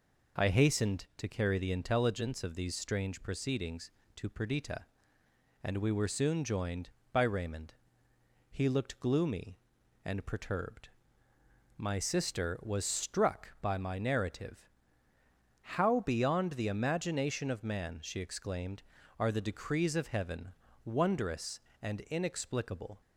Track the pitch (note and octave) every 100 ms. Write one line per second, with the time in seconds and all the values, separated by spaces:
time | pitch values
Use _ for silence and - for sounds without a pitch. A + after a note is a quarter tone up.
0 | _ _ _ - G2+ F#2 D3 - G#2+ F#2
1 | - - G#2 - G2+ F#2+ F#2 F#2 - A#2
2 | A#2+ A2 A#2 C3 F2+ E2 F2+ - - G2+
3 | F#2+ F#2 - F#2 - B2+ E2 E2 - _
4 | _ - G#2 - A2 C#3 - - - _
5 | _ _ _ _ _ _ - G2 G#2+ G#2
6 | G#2 - C#3+ D#3+ C#3 G2 F2 F2+ F2 -
7 | _ B2+ B2 G2 E2+ D#2+ D#2 - _ _
8 | _ _ _ _ _ - C3+ C3 B2+ -
9 | A#2+ C#3+ E3+ F#2 F2+ F#2+ _ _ _ _
10 | - G2 - - - F#2 F#2 - - _
11 | _ _ _ _ _ - _ - G#2 G2
12 | - F3 - - E2+ F2 A2 G2+ - -
13 | - - G#3 - - - G#2 F#2+ F#2 F#2+
14 | A2+ C3+ F2+ - G2 - - _ _ _
15 | _ _ _ _ _ _ - - G3+ B3
16 | - A#2 B2 E3+ F#3 C3+ G#2+ G2+ B2 E3
17 | E3+ D3+ C#3+ - C3+ A#2 A2 G#2 E2+ E2
18 | - G2 F2+ - G2+ F2+ F2+ G2 - -
19 | - - A2+ A2 G2+ - - D3+ E3+ D#3+
20 | - A2 F2 E2+ F#2 - - - - A#2
21 | F3+ F3 F#2+ D#2+ - - _ _ G#2+ G#2
22 | - D#3+ F3+ - - B2 - F2 - G#2+
23 | _